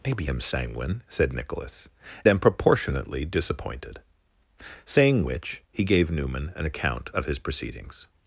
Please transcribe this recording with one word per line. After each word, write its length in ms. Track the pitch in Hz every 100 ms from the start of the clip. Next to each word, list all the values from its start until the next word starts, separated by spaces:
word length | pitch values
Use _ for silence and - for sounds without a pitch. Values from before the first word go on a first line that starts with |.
'Maybe 220 | - 113 73
am 140 | 62
sanguine,' 600 | - 65 58 57 69 113 _
said 260 | - 69
Nicholas, 560 | 64 - - - - - _ - - 107
'am 120 | 98
proportionately 840 | 120 - - 131 - 69 - 65
disappointed.' 760 | 78 82 - - - 62 - - _ _ _ _ _ _ - -
Saying 400 | - - 139 131
which, 380 | 69 62 - - _
he 120 | -
gave 260 | 98 90 85
Newman 420 | 80 69 65 73 -
an 100 | 80
account 440 | - 71 60 -
of 120 | - -
his 120 | 85
proceedings. 720 | - - - - - - - _